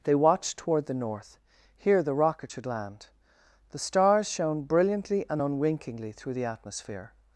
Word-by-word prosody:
They 145 - +4
watched 160 +6 +4
toward 155 -3 0
the 135 - -4
north, 110 -5 -7 0.4
here 200 -3 +4
the 145 -2 -1
rocket 155 -2 +1
should - - -11
land. 105 -3 -8 0.6
The 145 - -11
stars 200 +6 +4
shone 155 -7 -2
brilliantly 195 +6 +1
and 150 -2 -2
unwinkingly 140 -6 -2
through 130 +3 -9
the 125 -1 -3
atmosphere. 110 -3 -9
150 Hz, 155 wpm, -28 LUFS, 125-170 Hz, 0.6 s, They